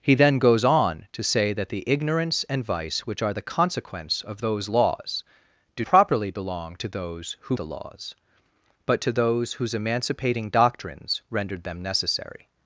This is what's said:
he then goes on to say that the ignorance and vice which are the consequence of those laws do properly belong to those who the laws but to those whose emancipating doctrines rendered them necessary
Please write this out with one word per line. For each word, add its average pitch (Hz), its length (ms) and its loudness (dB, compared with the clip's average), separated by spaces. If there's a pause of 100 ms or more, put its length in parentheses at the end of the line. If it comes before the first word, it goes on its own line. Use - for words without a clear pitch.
he 139 140 6
then 139 240 6
goes 117 260 6
on 117 460 2
to - 120 -8
say 104 300 0
that 101 160 -4
the 101 160 -6
ignorance 156 640 -2
and 135 160 -2
vice 82 360 -4
which - 200 -6
are 104 120 0
the 101 80 -6
consequence - 840 -4
of 101 180 -8
those 107 260 -2
laws 107 560 0 (520)
do - 100 -2
properly 131 480 4
belong 90 480 -6
to 107 120 -8
those 87 520 -8
who - 140 -4
the 85 100 -6
laws - 500 -12 (720)
but 120 140 4
to 123 120 0
those 117 400 2
whose 117 220 -2
emancipating 117 760 -2
doctrines - 800 2
rendered 101 340 -4
them 87 180 -8
necessary - 680 -4 (180)